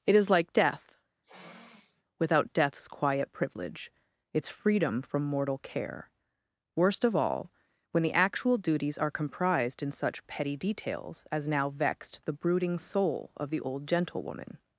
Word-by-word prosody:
It 200 - +8
is 205 -1 +7
like 175 -2 +4
death, - - +3 1.2
without 160 -2 +3
death's 145 -4 +1
quiet 140 -1 0
privilege, - - -6 0.4
its 155 - -1
freedom 185 - +1
from 145 +1 -2
mortal 140 -1 -1
care. - - -7 0.6
Worst 190 +7 +3
of 240 - +5
all, - - 0 0.4
when 170 -1 +2
the 160 - +1
actual 220 +7 +4
duties 150 -5 0
are 150 - +1
comprised 150 -3 0
in 140 0 -2
such - - -4
petty 145 -1 -3
details 190 -1 -5
as 150 -1 -2
now 140 -2 +2
vexed 140 +1 -2
the 155 - -2
brooding 175 +3 0
soul 185 +1 -1
of 145 -1 -5
the 155 - -1
old 135 +2 -6
gentlewoman. 175 +1 -2
155 Hz, 145 wpm, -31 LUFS, 145-180 Hz, 1.2 s, It